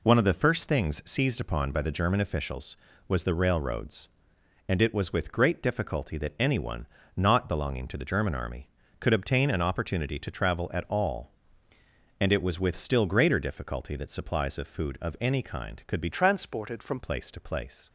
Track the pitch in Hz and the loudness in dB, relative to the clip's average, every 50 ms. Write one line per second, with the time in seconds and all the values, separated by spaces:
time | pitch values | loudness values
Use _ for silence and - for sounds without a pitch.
0 | _ 110 120 120 101 98 90 - - 151 165 - - - 156 131 92 78 73 - | _ 8 6 8 6 4 4 4 4 2 2 2 0 0 0 0 2 0 -2 -4
1 | - - - - 135 131 120 - - - 80 76 69 69 69 78 71 80 73 - | -4 -4 0 0 0 0 0 -4 -4 -2 0 0 0 0 -2 -2 -2 -2 -2 0
2 | 85 87 95 101 101 - - 78 - - 69 67 - - - _ - - - - | 0 2 2 2 0 0 -2 -4 -4 -4 -8 -8 -8 -12 -12 _ -20 -20 -20 -20
3 | _ - 98 87 - 95 85 82 92 92 87 80 69 64 57 55 55 - - - | _ 0 0 2 2 2 2 2 4 4 4 2 0 -2 -4 -4 -6 -10 -12 -12
4 | - _ _ _ _ _ _ _ _ _ _ _ _ - 95 90 110 113 - 107 | -14 _ _ _ _ _ _ _ _ _ _ _ _ 0 2 4 4 2 2 0
5 | 92 - - 85 - - - - 120 156 175 - - 123 - - 107 - - 76 | -2 0 0 -2 -2 -2 2 2 2 2 2 0 -2 -2 -2 -2 -4 -2 -4 -4
6 | 67 - 80 76 76 73 - - 120 143 143 90 64 58 57 58 57 - - - | -4 -6 -6 -4 -4 -6 -2 0 0 0 2 0 -2 -4 -8 -8 -10 -16 -20 -20
7 | - _ _ - 92 101 113 123 - - 85 76 73 69 67 64 65 - - 71 | -20 _ _ 2 6 6 6 6 4 0 -2 0 0 -2 -4 -4 -6 -6 -8 -8
8 | 69 - 90 101 110 98 76 64 60 58 60 - - _ _ _ _ _ _ _ | -4 0 0 0 2 0 -2 -2 -6 -6 -8 -10 -14 _ _ _ _ _ _ _
9 | - 131 113 98 95 - 135 127 139 147 113 87 87 90 - - 113 - 101 85 | 2 4 4 4 2 2 2 4 4 4 2 2 2 2 0 0 -2 -2 -2 -2
10 | 76 71 73 69 - - - - 101 92 87 82 87 - - 90 85 - 104 104 | -2 -2 -4 -6 -6 -10 -4 0 0 0 2 0 -2 -2 -4 -6 -4 -2 -2 0
11 | 104 82 62 57 - - _ _ _ _ - - _ _ - _ _ _ _ _ | 0 0 -2 -6 -10 -14 _ _ _ _ -20 -20 _ _ -20 _ _ _ _ _
12 | _ _ _ _ 101 92 101 95 90 92 85 87 92 90 82 - - - 131 120 | _ _ _ _ 4 4 4 4 4 0 0 2 0 0 2 0 0 2 4 2
13 | 107 90 95 110 143 175 135 82 69 69 - - 71 - - 65 - - 76 67 | 2 4 4 4 4 4 4 2 0 -4 -6 -6 -8 -6 -6 -6 -4 -6 -8 -8
14 | 71 - - - 71 - 90 78 71 69 - - 71 - - - 82 71 65 - | -6 -6 -6 -8 -4 -2 -2 -2 0 0 -2 -4 -6 -8 -4 -4 -4 -4 -4 -4
15 | - 85 80 - 117 127 139 131 - - - 69 55 55 55 - - - - 85 | -6 -8 -4 -2 -2 -2 0 -2 -4 -6 -8 -8 -8 -8 -12 -14 -8 -6 -4 -4
16 | 82 85 - - 185 190 202 190 - - - 117 104 - 117 110 - - 127 123 | -4 -4 -2 2 2 2 2 0 -6 -8 -8 -8 -6 -6 -10 -10 -6 -8 -8 -8
17 | - - 147 123 - - - - _ - 85 69 60 64 - - - - | -4 -6 -6 -6 -6 -8 -12 -12 _ -6 -6 -6 -6 -8 -14 -18 -18 -18